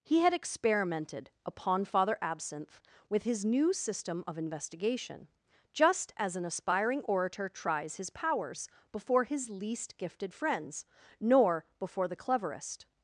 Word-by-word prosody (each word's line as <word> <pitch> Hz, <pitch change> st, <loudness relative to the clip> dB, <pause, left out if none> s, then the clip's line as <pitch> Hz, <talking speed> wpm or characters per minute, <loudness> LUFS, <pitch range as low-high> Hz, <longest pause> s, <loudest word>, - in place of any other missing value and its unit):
He 320 Hz, +2 st, +5 dB
had 355 Hz, +1 st, +7 dB
experimented 195 Hz, -, 0 dB, 0.2 s
upon 190 Hz, +1 st, 0 dB
Father 195 Hz, +2 st, +3 dB
Absinthe 155 Hz, -2 st, -6 dB, 0.3 s
with 210 Hz, 0 st, +1 dB
his 225 Hz, -3 st, -1 dB
new 280 Hz, -, +4 dB
system 185 Hz, -, -4 dB
of 165 Hz, -2 st, -7 dB
investigation, 165 Hz, -, -4 dB, 0.5 s
just 325 Hz, +5 st, +5 dB
as 190 Hz, -3 st, -2 dB
an 175 Hz, -, -3 dB
aspiring 195 Hz, -, +1 dB
orator 190 Hz, -1 st, -1 dB
tries 155 Hz, -4 st, -3 dB
his 190 Hz, -2 st, -6 dB
powers 320 Hz, -, -2 dB, 0.2 s
before 250 Hz, +4 st, +3 dB
his 265 Hz, -1 st, -4 dB
least 215 Hz, +4 st, -6 dB
gifted 180 Hz, +1 st, -7 dB
friends, 310 Hz, +6 st, -2 dB, 0.3 s
nor 215 Hz, -9 st, +6 dB
before 190 Hz, 0 st, -2 dB
the 180 Hz, -1 st, -8 dB
cleverest. 255 Hz, 0 st, -3 dB
200 Hz, 135 wpm, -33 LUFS, 180-245 Hz, 0.5 s, had